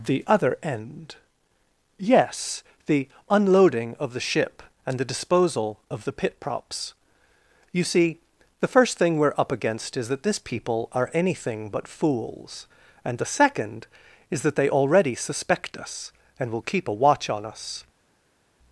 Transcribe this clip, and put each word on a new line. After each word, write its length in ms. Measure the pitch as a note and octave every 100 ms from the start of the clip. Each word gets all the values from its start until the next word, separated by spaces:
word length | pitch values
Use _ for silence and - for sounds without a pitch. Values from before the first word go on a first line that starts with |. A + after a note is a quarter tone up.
"The 180 | A#2 C#3
other 320 | - G#3+ C3+ -
end?" 540 | E3 A2+ A2+ - D#3+ - _ _ _ _ _ _ _ _
"Yes, 640 | G3 B3 B2 - - - _ _ -
the 200 | D3 C3 _ _
unloading 680 | G3+ G3 F#3+ F#3 A#2 A#2 A#2+
of 140 | C#3
the 120 | A#2+
ship 380 | - D#3+ - - - _
and 140 | - B2+
the 80 |
disposal 720 | B2 A#2 - F3 F3 B2+ G#2+ G#2+ _
of 140 | A#2
the 60 | C#3
pit 280 | - F#3+ -
props. 560 | - A2+ _ - - _ _ _ _ _ _ _ _
You 120 | F3
see, 340 | E3 F#3 E3+ D3+ _ _ _ _
the 60 | F3
first 300 | B3+ B3 -
thing 220 | F3 D#3
we're 160 | D3 -
up 140 | C3+
against 440 | A#2+ A2+ A2 -
is 120 | C3+ A2+
that 160 | C3+
this 160 | G#3 G#3
people 500 | - A2+ - A2+ A#2
are 180 | B2 B2
anything 560 | D#3+ F#3 D#3+ C3+ A2 G#2+
but 180 | - -
fools, 800 | - D#3+ B2 A2+ - - - - _ _ _
and 140 | - A#2+
the 100 | -
second 560 | - C#4+ - G#2+ A2+ - - - _ _
is 100 | D#3+
that 140 | D#3
they 160 | D3 C#3+
already 420 | C#3+ C3+ F3+ D3+
suspect 640 | A#2 - - - C3+ - -
us 320 | - - - _ _ _
and 140 | B2
will 100 | A2+
keep 240 | - F#3+ C#3+
a 60 |
watch 360 | G#2 C#3+ C#3+ -
on 160 | G#2+
us. 380 | G#2+ - - - - _ _ _ _ _ _ _ _